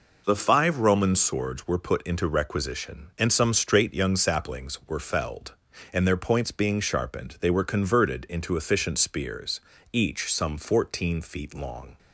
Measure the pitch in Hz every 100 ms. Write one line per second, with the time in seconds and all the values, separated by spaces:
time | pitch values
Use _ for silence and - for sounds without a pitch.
0 | _ _ - 101 - 131 165 143 110 101
1 | 98 92 - 67 64 65 - 87 - 92
2 | - 85 85 76 76 80 71 - - 67
3 | 73 - 113 - 117 110 - 104 117 -
4 | 95 92 - 80 - 65 65 - - 76
5 | - 85 - - - - _ - - 92
6 | 92 92 - 120 113 - 104 104 - 67
7 | 62 - 64 - 87 90 92 104 95 120
8 | 101 65 - 85 - 85 - 101 - 71
9 | - 78 65 55 - - _ - - 120
10 | 87 - - - 82 76 - 110 - -
11 | 87 82 - 71 71 67 65 62 57 -
12 | _